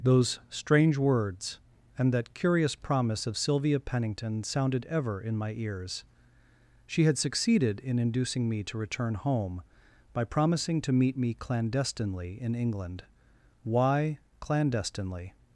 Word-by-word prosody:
Those 130 -3 +5
strange 150 +5 +5
words, 110 -8 +1 0.4
and 130 0 +4
that 120 -2 -1
curious 170 -6 +3
promise 120 -7 -1
of 110 -3 -4
Sylvia 145 0 +2
Pennington 110 -3 -4
sounded 130 +1 -1
ever 125 -12 -2
in 115 0 -3
my 110 0 -4
ears. 100 -5 -6 0.8
She 165 - +3
had 155 -5 +4
succeeded 145 - +3
in 125 -1 -1
inducing 120 0 0
me 110 -2 -2
to 100 - -7
return 110 +2 -3
home 105 -6 -2 0.5
by 120 - 0
promising 155 - +1
to 140 - -2
meet 130 +1 +4
me 120 -3 -1
clandestinely 115 -6 -3
in 115 -1 -2
England. 100 -7 -4 0.6
Why 140 +6 +2 0.2
clandestinely? 105 - -2
120 Hz, 130 wpm, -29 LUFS, 110-140 Hz, 0.8 s, Those